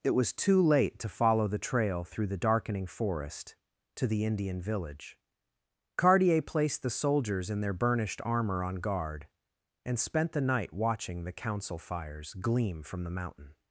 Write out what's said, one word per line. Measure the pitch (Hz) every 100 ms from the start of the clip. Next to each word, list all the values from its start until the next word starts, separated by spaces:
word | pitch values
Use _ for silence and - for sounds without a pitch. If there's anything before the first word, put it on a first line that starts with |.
It | 139
was | 117 117
too | - - 190
late | 165 147 101 -
to | 104
follow | - 113 110 104
the | 101
trail | - 123 107 87
through | 87 - 101
the | 92
darkening | 113 113 - 101 92
forest | - 110 82 73 - - - _ _ _
to | - 120
the | 107
Indian | 107 107 98 92
village. | 90 107 80 69 - - _ _ _ _ _ _ _
Cartier | - 180 185 185 160
placed | - 156 151 -
the | 123
soldiers | - 147 147 110 95 90
in | 104
their | 104
burnished | 92 120 120 107 -
armor | - 117 110 92
on | 92 95
guard | 104 95 78 76 71 _ _ _ _ _
and | 123 123
spent | - 156 160
the | 151
night | 131 127 92
watching | 90 110 110 - 87
the | 87
council | - 113 104 - 85
fires | - 87 76 76 76
gleam | 95 117 120 110 80
from | 73 90
the | 85
mountain. | 90 87 - 71 - _